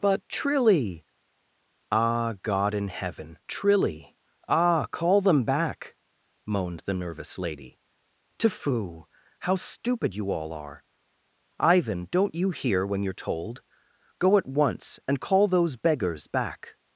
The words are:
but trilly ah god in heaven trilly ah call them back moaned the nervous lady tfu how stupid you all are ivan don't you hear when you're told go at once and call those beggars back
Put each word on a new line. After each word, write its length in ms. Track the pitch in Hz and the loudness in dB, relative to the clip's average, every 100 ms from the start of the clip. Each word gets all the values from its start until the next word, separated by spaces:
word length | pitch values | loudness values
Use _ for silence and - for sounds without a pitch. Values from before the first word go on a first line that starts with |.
but 260 | 202 196 _ | 2 0 _
trilly 760 | - 277 294 233 170 110 82 _ _ _ _ _ _ _ _ _ | -4 0 4 4 4 2 -6 _ _ _ _ _ _ _ _ _
ah 420 | 110 117 117 117 104 | 2 2 2 -2 -4
god 320 | 110 98 101 | -2 0 2
in 140 | 104 101 | 0 -4
heaven 500 | - 92 82 80 82 - | -4 -6 -6 -14 -14 -12
trilly 680 | - 202 202 127 78 - _ _ _ - | -2 2 4 2 -2 -14 _ _ _ -2
ah 400 | 156 175 165 - | 2 4 2 -2
call 320 | - 170 202 | -2 2 4
them 220 | 190 151 | 6 4
back 520 | 117 143 160 92 - _ _ _ _ _ | 2 0 -2 -6 -14 _ _ _ _ _
moaned 380 | - 104 90 85 | -2 -2 0 -4
the 120 | - | -4
nervous 440 | 92 87 78 78 - | -2 -4 -6 -8 -4
lady 420 | 90 76 65 _ _ _ _ _ _ _ | -4 -6 -14 _ _ _ _ _ _ _
tfu 680 | 220 - 147 123 95 82 - _ _ _ | -2 0 -2 -2 -4 -8 -18 _ _ _
how 140 | - | -2
stupid 600 | 190 - - 240 247 139 | -2 -4 -6 -4 -2 -2
you 160 | 95 98 | -2 -4
all 220 | 85 80 | -4 -4
are 300 | 80 73 69 _ _ _ _ _ _ _ _ | -8 -10 -14 _ _ _ _ _ _ _ _
ivan 480 | 156 180 117 90 87 | 4 4 2 -4 -2
don't 240 | 180 202 | 0 0
you 160 | 165 190 | 0 -2
hear 340 | - 131 95 | 0 2 2
when 200 | 98 98 | 2 0
you're 100 | 98 | -2
told 480 | 92 - 82 90 123 _ _ _ _ _ _ | -4 -4 -4 -4 -8 _ _ _ _ _ _
go 200 | 185 202 | 2 2
at 100 | - | 2
once 520 | 135 139 90 - - - | 0 0 0 -8 -8 -2
and 140 | 139 | -2
call 260 | - 190 208 | 2 2 4
those 280 | 180 170 | 4 2
beggars 500 | 127 170 147 95 78 | 0 0 2 -2 -4
back 520 | - 131 110 - - - _ | -4 -4 -4 -8 -18 -20 _